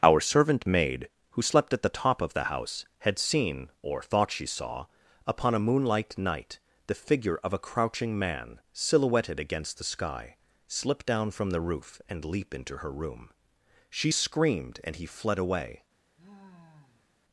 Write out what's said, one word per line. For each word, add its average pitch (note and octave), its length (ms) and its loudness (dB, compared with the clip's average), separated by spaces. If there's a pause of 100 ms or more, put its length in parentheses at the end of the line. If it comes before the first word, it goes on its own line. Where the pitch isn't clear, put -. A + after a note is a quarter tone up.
Our D#2+ 160 10
servant D3 460 4
maid, D2+ 440 0 (220)
who A#2 120 -2
slept - 300 4
at B2 100 0
the - 120 0
top - 280 2
of D#2+ 100 -4
the C#2+ 120 -2
house, - 400 -6 (140)
had G2+ 200 0
seen, D2+ 500 0 (140)
or C#2+ 180 -4
thought G#2 300 2
she C#2+ 160 -6
saw, B1 400 -8 (400)
upon A#2+ 260 2
a A2 60 2
moonlight A2+ 580 0
night F2 420 -4 (280)
the - 80 0
figure A2 480 2
of F#2+ 100 -2
a G2 60 -2
crouching A2+ 580 -2
man, C#2 440 -4 (120)
silhouetted A#2+ 680 2
against D#2 380 -6
the - 60 -12
sky, C2 540 -8 (300)
slip - 380 -4
down A2 240 0
from G2+ 220 -2
the E2 100 0
roof E2+ 480 -4
and D#2+ 160 -8
leap F#2 300 -4
into C2 220 -10
her C#2+ 140 -8
room. C2+ 380 -8 (640)
She - 200 0
screamed, D3 760 0
and D#2+ 100 -6
he F2 100 -8
fled G2+ 340 -2
away. F2 440 -2 (1500)